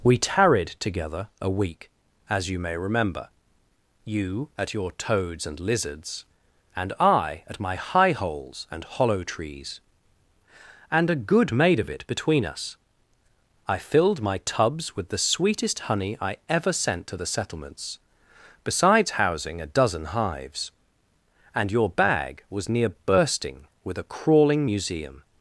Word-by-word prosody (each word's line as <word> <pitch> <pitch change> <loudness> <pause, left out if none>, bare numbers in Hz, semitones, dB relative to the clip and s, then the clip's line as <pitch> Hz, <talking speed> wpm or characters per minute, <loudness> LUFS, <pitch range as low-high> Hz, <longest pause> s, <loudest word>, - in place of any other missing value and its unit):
We 125 0 +7
tarried - - +5
together 80 +6 -5
a 95 - -2
week, 95 -4 -4 0.4
as 100 -3 -1
you 95 - -3
may 85 -1 -5
remember; 100 +1 -2 0.7
you 105 +5 -4
at - - -3
your 95 -6 -5
toads 85 -2 -2
and 75 - -9
lizards, 90 -7 -3 0.5
and 90 +1 -5
I - - +4
at - - -11
my 95 0 -4
high 185 - +4
holes 90 - -7
and 80 +1 -10
hollow 105 -7 0
trees: 75 -6 -9 1.1
and 165 +2 +3
a 175 - +2
good 210 - +3
made 170 +2 +5
of - - -8
it - - -10
between 150 -7 +1
us! - - -7 0.9
I - - 0
filled 185 +7 +3
my 100 -2 -1
tubs 135 - 0
with 100 -3 -7
the - - +1
sweetest 210 +4 +2
honey 100 0 -2
I 95 +1 -3
ever 165 +4 +1
sent 170 - -1
to - - -8
the - - -7
settlements, 70 -4 -6 0.6
besides - - +5
housing 80 +2 0
a 80 - -9
dozen 85 - +2
hives; 85 - -4 0.8
and 100 0 -1
your 115 -3 +3
bag 90 - +1
was 100 +3 -6
near 115 0 +2
bursting 65 -8 +1 0.2
with - - -8
a - - -7
crawling 150 -1 +4
museum. 90 - -4
100 Hz, 145 wpm, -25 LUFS, 85-135 Hz, 1.1 s, We